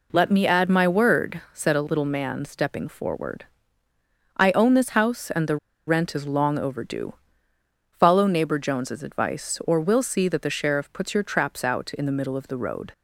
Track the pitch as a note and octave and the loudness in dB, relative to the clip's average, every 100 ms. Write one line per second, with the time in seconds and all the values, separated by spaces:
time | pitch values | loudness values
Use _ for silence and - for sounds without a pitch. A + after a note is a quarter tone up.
0 | _ E3+ F3 G3 G3 F3+ F#3 F#3 F3+ F#3 | _ 2 4 4 4 2 4 4 4 4
1 | A#3 D3 - E3+ - - E3 D3 D3+ D#3 | 4 2 0 -10 -16 -2 0 0 0 -2
2 | C#3+ C#3+ C3 B2+ C#3+ - C#3+ - D3+ - | 0 -2 -4 -6 -8 -4 -4 -4 -10 -6
3 | - D#2 C2+ - - _ _ _ _ _ | -6 -6 -8 -10 -16 _ _ _ _ _
4 | _ _ _ - F#3+ D3 A#3+ B3+ B3 A3 | _ _ _ 2 2 4 4 4 2 0
5 | A3+ B3 - E3 D#3 D3+ _ _ - E3 | 0 -4 -6 -4 -2 -2 _ _ 0 0
6 | E3 D3 C#3+ C#3+ D3 D3 C#3 B2+ - A1+ | 0 -4 -2 0 2 0 -4 -6 -8 -8
7 | G1+ - _ _ _ _ _ _ _ _ | -10 -12 _ _ _ _ _ _ _ _
8 | F3 F#3 G3+ E3+ D#3 D3+ C#3 C3+ C3 B2 | 6 6 4 2 0 -2 0 -2 -4 -8
9 | C#3 - G2+ - - - - E3 D#3 A#3+ | -8 -4 -4 -4 -8 -6 0 0 2 0
10 | C4 - F#3 D#3 D3 - D3 C#3+ - - | 0 -2 0 -2 -4 -2 -2 -2 -4 -8
11 | F#3+ G#3 G3+ - C#3+ - B2+ B2 - - | -4 -4 0 -2 -2 -2 -2 -2 -4 -4
12 | C#3+ C#3 C3+ C3+ - C3 F#2+ G1+ - - | -2 -2 -2 -6 -6 -6 -4 -6 -10 -16